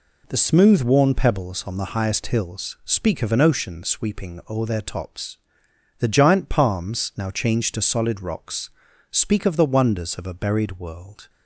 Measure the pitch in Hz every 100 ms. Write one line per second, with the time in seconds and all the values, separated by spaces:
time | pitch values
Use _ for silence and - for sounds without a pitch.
0 | _ _ _ 127 - 160 208 190 120 139
1 | 135 131 127 101 90 90 - 92 95 113
2 | 110 107 - 120 87 98 - - - -
3 | 226 165 107 113 160 143 - 82 - -
4 | 107 - 90 87 - 110 113 110 107 -
5 | - - - - _ _ _ _ _ _
6 | 117 123 147 190 - - 127 95 87 117
7 | - - 95 - 117 113 113 - - 120
8 | 113 104 90 80 - - - _ _ _
9 | _ - - 202 202 156 147 131 127 95
10 | 82 - 90 87 104 107 104 92 87 85
11 | 95 104 - _